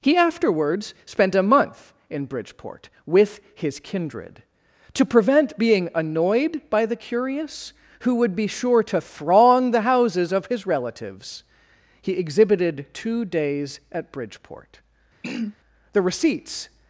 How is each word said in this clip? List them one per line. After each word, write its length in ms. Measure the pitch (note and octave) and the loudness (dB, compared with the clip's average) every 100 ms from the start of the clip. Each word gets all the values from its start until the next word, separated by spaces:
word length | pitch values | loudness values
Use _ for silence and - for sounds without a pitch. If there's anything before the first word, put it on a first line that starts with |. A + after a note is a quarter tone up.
He 160 | C4+ F4 | 2 2
afterwards 760 | E4+ - D#4 D#3+ D3 F#3 G#3 - | 2 0 -2 0 0 -2 -6 -16
spent 300 | - - F#3+ | -10 0 2
a 80 | F#3+ | 2
month 500 | F#3+ C4+ - - - _ _ | 4 4 2 -6 -20 _ _
in 160 | D3 | -10
Bridgeport, 640 | C3+ B2+ G2+ - - - - _ | -8 -8 -10 -14 -16 -16 -20 _
with 340 | - F3+ G#3 - _ | 2 4 4 0 _
his 240 | - D#3 - | -8 -6 -6
kindred. 640 | - G3 D#3+ G#2+ F2 - _ _ _ _ _ | -8 -6 -6 -8 -14 -20 _ _ _ _ _
To 100 | - | -2
prevent 520 | G#3+ A#3 G3+ C#4+ D4 - | 4 4 6 4 2 0
being 300 | A3+ G3+ E3+ | 2 2 2
annoyed 680 | E3 D#3+ D#3+ F3+ A3+ D#4+ D#4+ _ | -4 -2 0 2 2 -2 -6 _
by 160 | G#3+ | -2
the 120 | A3+ A#3 | -2 -6
curious, 760 | - A#3+ C4 C#4 D#4 - - _ _ _ | -6 -6 -4 -6 -8 -12 -18 _ _ _
who 140 | A#3+ | -2
would 200 | A#3+ A#3 | 0 0
be 120 | F3+ G#3 | 0 -4
sure 360 | - B3 A#3+ | -4 2 2
to 160 | G#3+ F3+ | 2 -4
throng 720 | - - D3+ F#3+ B3 B3 B3+ | -4 -10 4 6 8 6 2
the 120 | A#3 | 0
houses 500 | A3 B3+ A#3+ F3 E3+ | 2 2 2 0 0
of 140 | F#3+ - | -2 -2
his 180 | B3 | -6
relatives, 760 | F#3+ D3+ A#2+ - G#2+ F#2+ - - _ _ _ _ _ _ | -2 -2 -2 -8 -14 -12 -18 -20 _ _ _ _ _ _
he 120 | - | -6
exhibited 720 | F3+ E3 D3 G#3+ G3 F3 C#3+ C#3+ | -4 -2 2 4 4 0 -4 -14
two 320 | - A3+ A#3 | -10 -6 -6
days 560 | G#3 E3 D3 C#3+ C#3+ - _ | -4 -2 -2 -4 -6 -12 _
at 180 | E3+ - | -10 -10
Bridgeport. 720 | C#3 A2 - - - _ _ _ _ _ _ - A#3+ G#3+ - _ _ _ | -12 -12 -14 -20 -20 _ _ _ _ _ _ -12 -8 -8 -10 _ _ _
The 100 | G#3 | -2
receipts 680 | F#3 - D#4+ F#3+ - - - _ | -2 0 -2 -2 -8 -16 -16 _